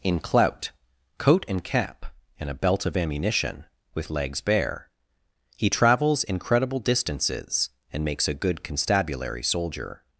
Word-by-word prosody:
In 90 -3 +1
clout, - - +2 0.5
coat 160 +7 +5
and 95 -5 -3
cap, - - -2 0.3
and 75 - -6
a 70 - -6
belt 95 +6 +1
of - - -2
ammunition, 75 -4 -1 0.3
with 80 0 -6
legs 70 -3 -3
bare, - - 0 0.7
he 105 - +2
travels 125 +7 +4
incredible 120 +7 0
distances 120 - 0 0.2
and 75 - -4
makes 75 -1 0
a - - 0
good 80 +3 -3
constabulary 75 -6 -1
soldier. 85 +1 -2
90 Hz, 135 wpm, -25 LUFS, 75-115 Hz, 0.7 s, coat